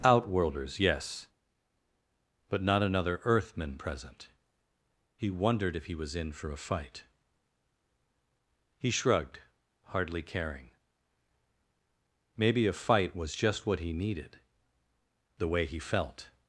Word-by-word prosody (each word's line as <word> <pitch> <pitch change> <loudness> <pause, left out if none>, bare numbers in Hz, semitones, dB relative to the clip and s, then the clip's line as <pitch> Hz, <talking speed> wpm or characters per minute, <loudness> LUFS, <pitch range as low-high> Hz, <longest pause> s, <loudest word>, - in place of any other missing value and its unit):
Outworlders, 90 - +4
yes. - - +2 1.2
But 100 -1 -1
not 100 +1 +5
another 95 -3 +1
Earthman 90 - +1
present. - - -9 0.9
He 105 - -2
wondered 95 -1 +1
if 80 - -6
he 90 - -6
was 80 0 -6
in 80 -2 -4
for 75 +1 -8
a 70 - -7
fight. - - -6 1.7
He - - 0
shrugged, - - +2 0.5
hardly 85 +1 -2
caring. 75 -8 -6 1.7
Maybe 115 +1 +5
a 100 - +4
fight 100 -1 +3
was 80 -4 -5
just 110 -1 +1
what 100 -4 +1
he 85 0 -5
needed, 100 +6 -5 1.0
the 85 - -1
way 85 -1 +2
he 80 0 -8
felt. - - -3
90 Hz, 115 wpm, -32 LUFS, 80-105 Hz, 1.7 s, not